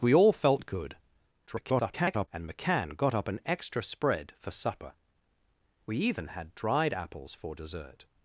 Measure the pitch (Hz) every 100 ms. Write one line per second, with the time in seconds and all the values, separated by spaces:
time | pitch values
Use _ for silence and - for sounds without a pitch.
0 | 120 147 208 - 143 135 - 95 76 -
1 | _ _ _ _ - - - 131 117 -
2 | 175 110 92 85 82 - - 165 80 76
3 | 139 113 98 95 - 175 - 123 - -
4 | 143 87 73 - - - 117 - 71 -
5 | _ _ _ _ _ _ _ _ - 113
6 | 220 - 78 90 80 - 110 139 160 92
7 | 82 78 69 - 82 78 78 85 69 -
8 | - _